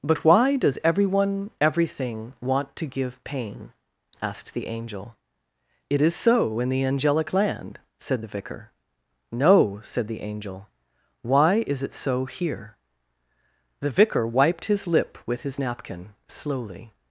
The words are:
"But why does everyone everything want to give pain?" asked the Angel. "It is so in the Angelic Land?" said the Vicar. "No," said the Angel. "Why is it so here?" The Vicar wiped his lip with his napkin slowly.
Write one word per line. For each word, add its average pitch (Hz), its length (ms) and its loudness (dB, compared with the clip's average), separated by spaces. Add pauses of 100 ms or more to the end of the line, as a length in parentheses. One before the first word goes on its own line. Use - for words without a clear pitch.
"But 156 220 0
why 233 300 6
does 170 280 2
everyone 196 680 2 (100)
everything 131 800 0
want 135 360 -2
to 156 100 -4
give 127 360 -6
pain?" 117 480 -8 (500)
asked - 320 -6
the 113 120 -4
Angel. 113 500 -8 (720)
"It 143 120 2
is 165 140 4
so 156 440 2
in 127 100 0
the 131 140 0
Angelic 143 500 0
Land?" 123 460 -2 (200)
said 117 240 -2
the 107 60 -10
Vicar. 107 440 -8 (600)
"No," 123 500 4
said 113 260 -4
the 110 140 -6
Angel. 101 460 -8 (540)
"Why 156 460 2
is 135 160 -2
it 135 80 -6
so 131 340 -2
here?" 110 520 -8 (1040)
The 139 80 -2
Vicar 139 360 4
wiped 135 400 2
his 202 220 0
lip 165 380 2
with 120 160 -2
his 139 180 -6
napkin 107 560 -6 (140)
slowly. 110 680 -8 (180)